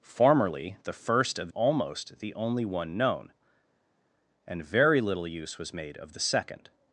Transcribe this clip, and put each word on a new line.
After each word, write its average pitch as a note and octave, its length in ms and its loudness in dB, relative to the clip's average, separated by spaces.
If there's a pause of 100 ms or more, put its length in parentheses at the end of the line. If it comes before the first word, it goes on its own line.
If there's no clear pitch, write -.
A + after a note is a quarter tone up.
Formerly, G2+ 800 4
the F2+ 100 -6
first - 440 0
of E2+ 140 -6
almost A2 720 -2
the G#2+ 160 -8
only A#2 300 -2
one F2 320 -4
known, G#2+ 360 -2 (1120)
and F2 180 -8
very C3+ 360 4
little F#2+ 260 -2
use E2 320 -10
was - 140 -10
made D2+ 260 -10
of D#2+ 180 -14
the - 60 -16
second. - 500 -4 (220)